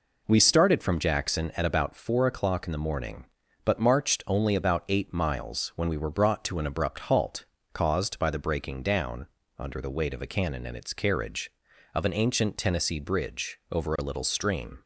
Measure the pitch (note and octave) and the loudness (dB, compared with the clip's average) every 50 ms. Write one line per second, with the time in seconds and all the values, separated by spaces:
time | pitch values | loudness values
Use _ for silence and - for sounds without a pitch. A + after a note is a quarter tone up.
0 | _ _ _ _ _ - G#2+ A2 - - - E3 F3 G3 F3 - - - F2 D#2 | _ _ _ _ _ 4 6 6 6 6 8 6 8 8 6 4 4 0 0 2
1 | - E2 D2+ C#2+ C#2+ - - E2 D#2+ E2 - - E2+ E2 - E2 D2 - - - | 2 2 2 2 0 -2 -2 -2 -2 -2 -2 0 0 2 2 2 0 0 -4 -8
2 | - - A#2 B2 B2+ B2+ B2+ - - F#2+ F#2 F2 - F2+ D#2+ D2+ D#2 D#2 D2+ C#2 | -4 0 2 2 2 2 0 0 -2 0 0 -2 -2 -4 -4 -2 -2 -2 -2 -2
3 | B1 G#1+ G#1+ - - _ _ _ _ _ _ _ _ A2 G2+ - A2 A#2+ C3 C#3+ | -4 -6 -10 -12 -16 _ _ _ _ _ _ _ _ 0 2 4 6 4 4 4
4 | C#3 - - - - - F#2+ G2+ A2 G#2+ G#2 F#2 F2 F#2 F2 E2+ - - G2 G2+ | 2 0 -4 -2 0 0 2 2 4 4 2 2 2 2 0 0 0 0 0 0
5 | - - - E2+ - D3+ C#3+ B2+ - A1+ A#1 - - - _ - E2+ E2+ D#2+ D2 | 0 -2 -2 -2 0 0 0 -2 -6 -8 -6 -8 -8 -8 _ -2 -2 0 0 -2
6 | D#2 D2+ D2+ G2 G#2 G#2+ G#2 - - - F#2+ E2 D2+ D2 C#2+ D#2+ D#2 C2+ - - | -4 -4 2 2 2 2 2 -2 -6 -6 -4 -2 -4 -2 -2 -2 -2 -2 -2 -8
7 | - - C3+ A2 A#1 - - - - _ _ _ _ _ _ - F2+ D#2 D2+ F2 | -2 2 2 2 2 0 -6 -14 -16 _ _ _ _ _ _ 0 2 2 2 2
8 | G2 - - - - D#2 D2+ D2 C#2 D#2 D#2 C#2+ - - C2+ C2 C2 G2 G2+ F#2+ | 0 -2 -2 -2 -2 -2 -2 -2 -2 -2 -2 -2 -4 -6 -8 -4 -2 0 0 0
9 | C#2+ B1 A#1 A#1+ - - _ _ _ _ _ - A#1+ - C2+ C2 - C2+ C2+ D#2 | 0 -4 -6 -10 -12 -14 _ _ _ _ _ -10 -8 -6 -6 -6 -6 -4 -2 -2
10 | D#2+ C#2+ C2 B1 C2+ - - - F#2+ E3 C#2 B1 A#1+ - - - - - - - | -2 -2 -2 -6 -8 -4 -2 -2 0 0 -2 -6 -8 -8 -10 -10 -10 -12 -8 -2
11 | - G2+ F#2+ C2+ G#1+ A1 - - - - _ _ _ _ _ - - _ _ E2 | 0 0 0 0 -2 -4 -6 -10 -10 -10 _ _ _ _ _ -20 -20 _ _ -2
12 | F2 G2+ E2+ G2+ A2 B2 - - A2+ G#2 F2+ - - G2 F2 E2+ - - E2 D2+ | 0 0 0 2 0 2 2 2 0 0 -2 -2 0 0 0 0 -2 -2 -4 -4
13 | C#2+ E2+ F#2 F2+ C2+ A1 - - - - - _ _ _ - E2+ D2+ D#2 D#2 - | -2 -2 -2 -2 -2 -4 -6 -8 -8 -8 -10 _ _ _ -4 -4 -2 -2 -2 -2
14 | C#2+ C#2 C2+ C#2 C2 - - - - G#2 F#2+ C#2+ A#1 G#1+ - - _ | -2 -4 -4 -4 -4 -4 -4 -2 0 -2 -2 -2 -6 -10 -14 -16 _